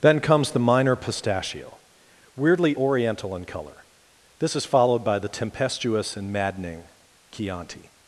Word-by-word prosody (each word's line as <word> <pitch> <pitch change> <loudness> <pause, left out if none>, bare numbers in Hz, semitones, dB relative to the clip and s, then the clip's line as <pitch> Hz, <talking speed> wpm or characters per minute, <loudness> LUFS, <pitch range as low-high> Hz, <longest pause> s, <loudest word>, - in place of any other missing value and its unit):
Then 150 +1 +7
comes 150 -3 +4
the - - 0
minor 125 +2 +4
Pistachio, - - -5 0.6
weirdly 160 +2 +3
oriental 120 -8 -1
in 90 - -9
color. - - -13 0.5
This 160 0 -1
is 145 - -1
followed 120 -1 +4
by 105 -3 +1
the 105 - -7
tempestuous 115 -1 -3
and 100 -1 -9
maddening 95 -4 -5 0.5
Chianti. 90 -6 -9
120 Hz, 135 wpm, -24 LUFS, 100-135 Hz, 0.6 s, Then